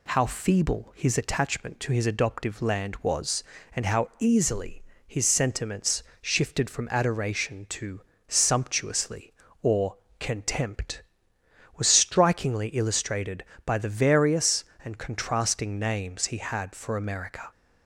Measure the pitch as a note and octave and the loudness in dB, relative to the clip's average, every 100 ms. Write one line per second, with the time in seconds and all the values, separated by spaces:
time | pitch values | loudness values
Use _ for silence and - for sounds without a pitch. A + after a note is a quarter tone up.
0 | - C3+ A#2+ - - F#3 D3+ A2 - - | 0 0 0 0 2 4 4 -2 -6 -2
1 | C3 A#2+ - - C#3 - - - - B2 | 0 0 -2 -2 -2 -2 -8 -10 -2 0
2 | A2+ G#2+ A2+ - A#2 G#2 A2+ G2+ G2+ G2 | 0 2 0 0 -8 -2 -2 -2 -4 -4
3 | - D2+ - - - - - - G2+ A2+ | -2 -2 -2 -6 -8 -20 -10 -4 2 2
4 | A#2 - A3+ A#3 E3 G#2 F2+ - - - | 0 0 4 4 2 -2 -6 -12 -18 -20
5 | - - A2+ - C3 - A2 G2+ - - | -8 -2 0 2 2 0 -6 -4 -2 -4
6 | - - - - D3 - B2 - A#2+ B2 | -6 -12 -2 0 0 0 -2 -4 -2 0
7 | A#2+ A2 G#2 G#2+ - F#2+ G2+ - G#2 F#2+ | 0 0 -2 -2 -6 -8 -12 -8 -8 -10
8 | _ _ _ - - B2+ C3 - - - | _ _ _ 2 4 2 0 -4 -2 -4
9 | - G#2+ - _ - _ B2 G#2 F#2+ - | -4 -10 -16 _ -20 _ 2 4 2 -4
10 | _ _ - G#2+ - - A#2 - - - | _ _ -6 -4 -2 -2 -4 -4 -8 -10
11 | - _ _ _ _ _ - - - - | -14 _ _ _ _ _ -20 -2 4 4
12 | - - F3 F3 C#3 A2 G#2+ C3 A2 - | 6 6 6 4 0 -2 -2 0 0 0
13 | - G#2 G2 F2+ - - - A2 G#2+ G#2 | -2 -4 -4 -8 -12 -10 -2 -2 -2 2
14 | C3+ D3 D3 D#3+ - - - - A#2+ A2 | 6 6 6 4 2 0 -4 -14 -12 -10
15 | - A2 - A#2 A2+ - G#2 G2+ A2 G#2+ | -8 -6 -2 0 0 -2 -2 -2 -2 -2
16 | F#2 F2+ - A2+ - A2 F#2 - - G#2+ | -4 -6 -6 -4 -4 -4 -6 -10 -4 -2
17 | G#2 G2 F#2 - - _ _ _ | -2 -6 -8 -12 -14 _ _ _